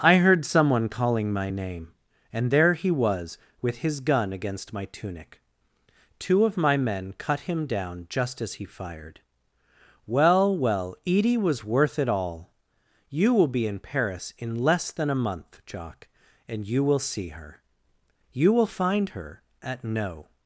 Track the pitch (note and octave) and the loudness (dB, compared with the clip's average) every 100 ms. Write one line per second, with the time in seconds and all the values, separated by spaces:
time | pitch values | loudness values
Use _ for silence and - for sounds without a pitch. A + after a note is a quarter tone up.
0 | D#3 F3+ F#3 F#3 C#3+ E3 D3+ A#2+ A2+ A#2 | 8 6 6 4 4 4 4 4 0 0
1 | A#2+ A#2 G#2 G2+ G2 G2 F#2+ E2+ D#2+ _ | 0 0 0 -2 -2 -4 -6 -8 -12 _
2 | _ _ _ A2+ B2 C#3+ E3+ E3+ F#3 D#3 | _ _ _ -4 2 4 4 2 0 2
3 | A2+ F#2+ E2+ - _ _ B2 - D#3+ D3 | 0 0 -6 -14 _ _ -6 -2 -4 -2
4 | C3 C3 G2+ F#2+ G2+ G2 - G#2+ G2 - | 0 0 0 -4 -6 -6 -8 -8 -8 -10
5 | G#2 E2+ - - _ _ _ _ _ _ | -10 -10 -16 -20 _ _ _ _ _ _
6 | _ _ - F#3 A3 F#3 D3+ C#3 B2 F#2+ | _ _ 2 4 4 2 2 2 0 -2
7 | F#2+ - - C#3+ - E3 C#3+ G#2+ F2+ F2 | -6 -8 -4 -4 -2 -4 -2 -4 -4 -8
8 | E2+ C3+ B2 - A2+ - G2 - F2+ D#2+ | -6 -4 -4 -4 -8 -8 -12 -10 -10 -10
9 | D#2 - _ _ _ _ _ _ _ _ | -14 -20 _ _ _ _ _ _ _ _
10 | - B2+ D#3+ F#3 G3 F#3+ B2 G2+ F#2 - | -4 4 4 6 2 2 0 0 -4 -6
11 | F#3 F#3 A3 A#3+ F#3+ B2 G#2 B2 D3 - | 0 2 2 2 0 -2 0 2 2 2
12 | B2+ G2+ F2+ E2 F2 _ _ _ _ _ | 0 0 -2 -6 -16 _ _ _ _ _
13 | _ C#3+ G#3+ A#3+ D3+ B2 A2 G2 - C#3+ | _ 0 2 4 4 2 -2 -4 -4 -2
14 | A2 F2+ - - A#2 A2+ C3+ E3+ - - | -2 -4 -12 -10 -8 -2 0 0 -2 -4
15 | D#3 C3+ A2+ F2 - - - F#2+ E2 - | -2 0 -2 -4 -12 -20 -14 -12 -12 -16
16 | - _ _ _ - A2 G2+ B2 C#3 C#3 | -20 _ _ _ -10 -10 -2 0 2 2
17 | - - F2 D#2 D2+ - _ _ _ _ | 0 -6 -8 -12 -16 -20 _ _ _ _
18 | _ _ _ B2 E3+ A#3 A3 - F#3 G#3 | _ _ _ 2 4 4 2 0 0 0
19 | G3 - D2+ D#2 _ _ B2+ B2+ A2+ A2 | -2 -6 -12 -16 _ _ -10 -8 -4 -2
20 | G2+ D#2+ - _ | -2 -6 -18 _